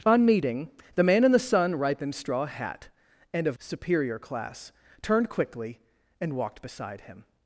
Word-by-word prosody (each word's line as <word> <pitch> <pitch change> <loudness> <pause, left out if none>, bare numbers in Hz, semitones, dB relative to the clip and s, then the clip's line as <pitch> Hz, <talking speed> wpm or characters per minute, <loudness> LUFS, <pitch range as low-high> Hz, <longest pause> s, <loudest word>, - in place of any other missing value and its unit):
On 230 +2 +7
meeting, 155 - +2 0.2
the 175 - +5
man 185 +6 +6
in 260 - +8
the 250 - +8
sun 205 -8 +2
ripened 140 0 -2
straw 135 +2 -3
hat, - - -9 0.4
and 170 -1 -2
of 140 -6 -2
superior 140 -11 -2
class, - - -10 0.3
turned 225 +2 +2
quickly 115 - -5 0.4
and 170 -5 -4
walked 125 -5 -6
beside - - -11
him. - - -20
165 Hz, 160 wpm, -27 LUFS, 135-215 Hz, 0.4 s, in